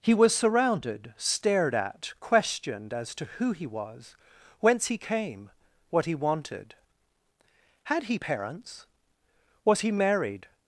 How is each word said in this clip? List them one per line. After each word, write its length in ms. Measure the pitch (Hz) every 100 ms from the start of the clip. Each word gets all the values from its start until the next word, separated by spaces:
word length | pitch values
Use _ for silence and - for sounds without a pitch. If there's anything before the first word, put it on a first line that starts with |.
He 120 | -
was 180 | 220 226
surrounded, 800 | - 226 233 254 214 123 104 104
stared 600 | - - - 214 196 156
at, 380 | 117 98 - - -
questioned 720 | - 226 - - - 104 107
as 220 | 120 117
to 100 | - 151 -
who 140 | 254
he 160 | 170 151
was, 480 | 110 107 120 - - _ - - _
whence 280 | 214 240 -
he 100 | 226
came, 520 | - 220 208 98 101 _ _ _ _
what 140 | 170
he 100 | 156
wanted. 580 | 151 151 156 143 101 107 - _ _ _ _ _ _ _ _ _ _
Had 200 | - 320
he 140 | 226
parents? 720 | 226 - 123 101 170 - - - _ _ _ _ _ _ _
Was 160 | - 208
he 100 | 220
married 580 | 202 196 202 120 98 - _